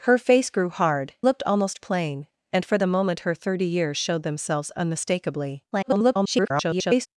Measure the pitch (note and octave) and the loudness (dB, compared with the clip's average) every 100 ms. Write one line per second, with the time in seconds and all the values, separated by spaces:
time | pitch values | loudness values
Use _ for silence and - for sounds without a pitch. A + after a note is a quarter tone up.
0 | - B3 - B3+ B3+ G3+ F3+ - E3+ C#3+ | 4 2 6 4 4 -2 -2 0 2 2
1 | C#3 _ B3 C4 - G3+ G3 - - F#3 | -4 _ 0 0 0 0 0 -4 -4 -4
2 | D#3+ C#3 D3 _ _ F#3 - G#3 F#3+ F#3 | -2 -6 -12 _ _ -4 0 0 2 2
3 | G3 F3 F3+ E3 G3 F#3 F3+ F3 D#3 D3 | 0 -2 -4 -4 -4 -2 0 0 -2 -2
4 | - E3+ D#3+ D3 - D3+ D3 - E3+ D#3+ | -2 -2 -2 -6 -4 -4 -4 -4 -4 -2
5 | - F3+ - D3 C#3 C#3 _ G3 - G3 | -2 -2 -2 -4 -6 -8 _ -6 0 2
6 | A#3 A3 G3 - G3 D3+ E3 F3 - B3 | 2 2 0 0 0 0 0 -2 2 0
7 | - | 0